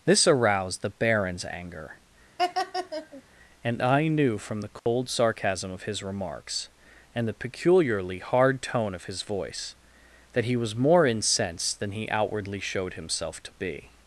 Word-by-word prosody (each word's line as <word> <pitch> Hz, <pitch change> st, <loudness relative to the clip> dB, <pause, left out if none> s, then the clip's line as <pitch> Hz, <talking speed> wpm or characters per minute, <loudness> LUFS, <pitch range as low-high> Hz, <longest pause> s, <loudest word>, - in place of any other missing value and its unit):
This 190 Hz, +5 st, +8 dB
aroused 95 Hz, -7 st, +4 dB
the 105 Hz, -, -3 dB
Baron's 105 Hz, -4 st, +1 dB
anger, 85 Hz, -4 st, -11 dB, 1.7 s
and 115 Hz, 0 st, -2 dB
I 140 Hz, +5 st, +4 dB
knew 145 Hz, -8 st, +2 dB
from 105 Hz, 0 st, -7 dB
the 105 Hz, -, -10 dB
cold 125 Hz, +2 st, -1 dB
sarcasm 105 Hz, -6 st, 0 dB
of 90 Hz, +2 st, -12 dB
his 105 Hz, -2 st, -5 dB
remarks, 95 Hz, 0 st, -6 dB, 0.5 s
and 120 Hz, -2 st, -1 dB
the -, -, -4 dB
peculiarly 115 Hz, -, +2 dB
hard 130 Hz, +5 st, +3 dB
tone 110 Hz, -6 st, -2 dB
of 90 Hz, -, -13 dB
his 95 Hz, -3 st, -6 dB
voice, -, -, -6 dB, 0.6 s
that 120 Hz, -2 st, +1 dB
he 125 Hz, +1 st, +1 dB
was 115 Hz, -3 st, -3 dB
more 155 Hz, +8 st, +6 dB
incensed 110 Hz, -7 st, +2 dB
than 105 Hz, -, -4 dB
he 110 Hz, +2 st, -7 dB
outwardly 105 Hz, -2 st, -2 dB
showed 90 Hz, -2 st, -3 dB
himself 80 Hz, +1 st, -5 dB
to -, -, -12 dB
be. -, -, -8 dB
110 Hz, 150 wpm, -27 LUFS, 95-125 Hz, 1.7 s, This